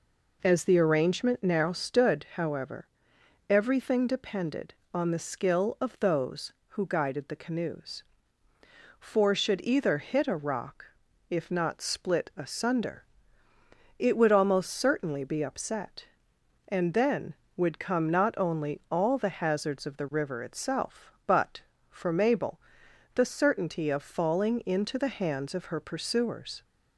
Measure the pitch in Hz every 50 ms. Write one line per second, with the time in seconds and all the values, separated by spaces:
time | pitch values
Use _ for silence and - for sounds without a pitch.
0 | _ _ _ _ _ _ _ _ - 185 180 170 - - 185 175 165 156 156 156
1 | 160 180 185 - - 247 247 - - 185 170 160 156 170 175 - - - - 247
2 | 254 226 156 143 - - - - 170 156 147 135 131 - 117 - - _ _ _
3 | _ _ _ _ _ _ _ _ _ - 202 208 208 240 269 262 - - 254 247
4 | 254 240 262 254 - - - 196 175 156 - - - - - _ _ _ - 180
5 | 175 170 165 165 - - - _ - 185 175 175 196 220 - _ 254 233 - _
6 | - 190 160 143 127 - - 143 - - _ _ _ _ - - 196 - - 165
7 | 147 139 131 147 139 - 156 _ - - 160 165 170 156 - - - - - -
8 | _ _ _ _ _ _ _ _ _ _ _ _ - _ - - - - - _
9 | - - - 220 208 202 202 - - - 202 180 - 240 254 285 - 208 151 147
10 | - - - 269 302 277 196 151 147 147 135 120 - 135 - _ - - _ _
11 | _ _ _ _ _ _ 180 165 - - 175 175 165 151 - - - - - -
12 | _ 185 175 156 - - _ - 139 - - - - 233 262 247 185 120 - -
13 | _ _ _ _ _ _ _ _ _ _ _ _ _ _ - _ - _ _ _
14 | - 247 - 226 233 214 208 196 190 196 190 185 180 - - - - 262 - -
15 | - 165 143 139 135 131 160 151 147 123 _ - - - 220 214 - - _ -
16 | - _ _ _ _ _ _ _ _ _ _ _ _ - 208 185 175 175 160 220
17 | 254 285 233 156 - - - _ _ _ _ - 180 170 156 _ - - 190 165
18 | 160 156 165 180 196 226 - - 190 170 165 156 147 147 147 - _ _ - 170
19 | 190 233 269 254 - 190 - - 175 160 151 151 - 156 143 - - 151 139 -
20 | 147 135 147 156 151 139 131 117 117 - - - - - 269 247 - - - -
21 | - - _ _ _ - 190 156 - _ _ - _ _ _ _ _ _ _ -
22 | - 180 165 170 208 233 240 180 - - - _ _ _ _ _ - - - _
23 | _ _ _ - 247 - - - 294 285 - - 180 156 - - 160 151 139 143
24 | - - - - 170 160 160 185 208 220 233 233 - 185 185 190 208 - - 254
25 | 277 262 - - 196 160 143 135 139 139 - 185 - - 170 151 - - 165 160
26 | - - - 240 240 220 135 113 117 - - - _ _ _ _ _ _ _